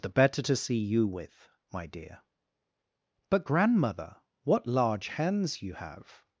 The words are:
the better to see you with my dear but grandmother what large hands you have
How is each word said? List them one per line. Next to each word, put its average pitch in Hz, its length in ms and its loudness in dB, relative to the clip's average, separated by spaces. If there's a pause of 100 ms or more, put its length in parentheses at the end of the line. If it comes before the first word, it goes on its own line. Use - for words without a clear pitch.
the 101 80 -6
better 135 320 4
to 131 160 0
see 120 220 -2
you 107 280 2
with 90 440 -10 (240)
my 87 120 -6
dear 80 360 -14 (1040)
but 190 160 2
grandmother 151 760 2 (260)
what - 240 2
large 117 420 0
hands 180 540 -2
you 92 100 -8
have - 540 -16 (140)